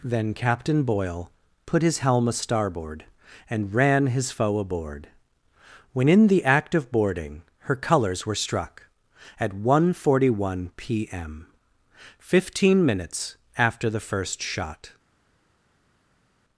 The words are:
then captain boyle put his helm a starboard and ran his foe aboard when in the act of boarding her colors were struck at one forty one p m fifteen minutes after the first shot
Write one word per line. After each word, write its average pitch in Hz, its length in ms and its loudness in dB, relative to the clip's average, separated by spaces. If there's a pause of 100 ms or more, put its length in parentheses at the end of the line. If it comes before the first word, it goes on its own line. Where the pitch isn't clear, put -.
then 110 300 -4
captain 123 480 0
boyle 95 500 -2 (360)
put 160 160 2
his 165 160 0
helm 123 280 2
a 113 60 0
starboard 87 720 -4 (420)
and 104 260 -4
ran 139 340 4
his 127 240 -2
foe 104 300 -2
aboard 80 500 -8 (840)
when 131 160 0
in 202 220 8
the 185 160 4
act 139 280 2
of 156 180 0
boarding 85 520 -2 (200)
her 139 120 0
colors 120 500 0
were 107 100 -4
struck - 480 -6 (580)
at 107 120 -4
one 139 400 2
forty 131 480 2
one 92 360 -4
p 110 340 -6
m 80 360 -12 (680)
fifteen 190 680 2
minutes 95 500 -4 (220)
after 117 320 0
the 107 100 -4
first - 420 -6
shot - 520 -10 (1700)